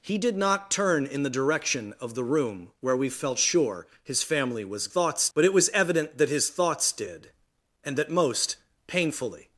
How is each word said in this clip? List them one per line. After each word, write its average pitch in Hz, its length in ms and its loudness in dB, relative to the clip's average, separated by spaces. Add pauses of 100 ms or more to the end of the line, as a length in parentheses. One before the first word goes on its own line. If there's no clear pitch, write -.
He 208 160 -2
did 214 180 0
not 196 360 0
turn 175 340 2
in 139 160 -4
the 143 80 0
direction 131 720 -2
of 117 140 -10
the 127 80 -4
room 120 480 -2 (100)
where 127 160 2
we 135 120 0
felt 131 280 -4
sure 110 500 2 (160)
his - 200 -2
family 123 420 -2
was 101 220 -8
thoughts, - 460 0
but 156 120 4
it 190 80 4
was 185 160 6
evident 165 480 0
that 147 120 4
his 147 200 0
thoughts 170 420 0
did, 120 380 -10 (560)
and 139 120 -4
that 151 120 -2
most 160 480 0 (280)
painfully. 143 720 -4